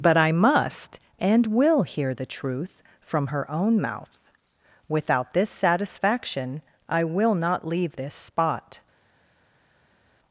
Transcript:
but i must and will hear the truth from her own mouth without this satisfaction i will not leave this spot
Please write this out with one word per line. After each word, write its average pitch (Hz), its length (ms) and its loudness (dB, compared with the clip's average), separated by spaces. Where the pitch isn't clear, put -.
but 165 160 6
i 160 140 4
must 170 640 0
and 220 260 2
will 254 380 4
hear 135 320 -2
the 131 100 -6
truth 135 580 -6
from 143 260 -2
her 139 240 -4
own 196 300 2
mouth - 500 -8
without 143 460 0
this 202 160 2
satisfaction 175 1120 -2
i 165 140 0
will 190 320 2
not 170 320 -2
leave 170 320 -2
this 135 200 -8
spot - 680 -4